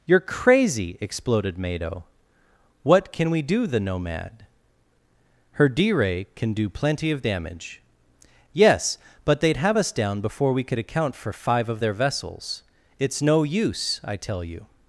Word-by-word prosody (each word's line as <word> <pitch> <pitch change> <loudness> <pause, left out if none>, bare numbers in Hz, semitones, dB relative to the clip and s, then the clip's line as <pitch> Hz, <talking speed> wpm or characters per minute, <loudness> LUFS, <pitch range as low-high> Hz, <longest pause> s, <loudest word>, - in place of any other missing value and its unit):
"You're 185 +2 +7
crazy!" 185 - +3
exploded 105 -2 -2
Mado. 90 -1 -6 0.8
"What 185 +6 +5
can 165 0 0
we 165 -1 +1
do 210 - 0
the 115 - 0
Nomad?" 95 +2 -7 1.1
"Her 145 -1 +5
D 185 - +2
ray 95 - 0
can 110 -1 -3
do 105 0 -2
plenty 150 - -1
of 145 -3 -3
damage." 90 -8 -6 0.7
"Yes, - - +5 0.3
but 150 0 +3
they'd 160 -2 +3
have 215 +3 +2
us 210 -6 +2
down 100 -3 -2
before 130 +5 0
we 130 0 0
could 130 -1 -4
account 150 +3 -2
for - - -8
five 120 -1 -1
of 115 -1 -5
their 110 -2 0
vessels. 140 +5 -3 0.4
It's 135 +1 -2
no 155 +1 +5
use, 180 +10 -1
I 100 - -6
tell 90 -1 -7
you." 85 0 -12
120 Hz, 155 wpm, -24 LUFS, 100-155 Hz, 1.1 s, You're